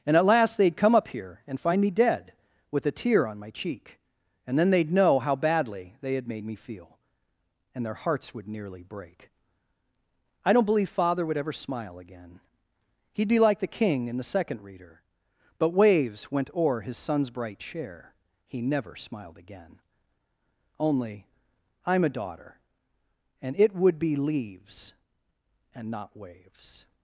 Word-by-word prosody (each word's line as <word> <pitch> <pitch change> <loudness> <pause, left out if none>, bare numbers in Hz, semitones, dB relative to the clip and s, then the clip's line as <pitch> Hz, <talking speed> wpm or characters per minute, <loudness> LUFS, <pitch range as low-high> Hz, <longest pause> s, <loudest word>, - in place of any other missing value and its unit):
And 150 +2 +5
at 175 - +6
last 225 +2 +5
they'd 180 -6 +4
come 210 +3 +6
up 220 - +4
here, 95 +2 -11
and 135 -2 -7
find 170 +5 +2
me 200 0 +2
dead, 230 +5 +1 0.4
with - - -2
a - - +2
tear 240 - +2
on 105 -1 -11
my 105 +1 -14
cheek, - - -9 0.5
and 130 +2 -1
then 175 +4 +4
they'd 170 -4 +3
know 185 -7 +5
how 140 0 0
badly 130 - -2
they 135 -1 -3
had 130 -2 -6
made 110 -3 -8
me 110 0 -8
feel, 100 -6 -16 0.8
and 120 -2 -5
their 110 - -6
hearts 155 +2 -4
would 110 -5 -13
nearly 100 -4 -11
break. 90 -2 -16 1.1
I 195 - +5
don't 240 0 +6
believe 210 -2 +2
father 175 -3 0
would 155 -1 -2
ever 150 +1 -4
smile 115 -12 -8
again. 90 0 -21 0.7
He'd 215 0 -1
be 230 +1 +4
like 215 -2 +5
the 190 - -3
king 155 - 0
in 120 +1 -6
the 130 - -4
'Second 145 - -3
Reader': 90 -4 -21 0.6
'But 160 - +3
waves 170 - +3
went 140 -2 -2
o'er 155 -9 +1
his 120 +3 -9
son's 145 -4 -1
bright 115 -4 -8
chair, - - -11 0.3
He 125 - -8
never 135 +1 -3
smiled - - -14
again.' - - -21 1.0
Only, 125 -10 -2 0.6
I'm 180 -1 +3
a - - +1
daughter, 130 -1 -10 0.8
and 130 0 -6
it 210 -1 +6
would 180 -3 +3
be 160 -3 0
leaves 130 -10 -5 0.8
and 110 -1 -11
not 105 -4 -10
waves! 90 -2 -19
135 Hz, 165 wpm, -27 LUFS, 105-175 Hz, 1.1 s, at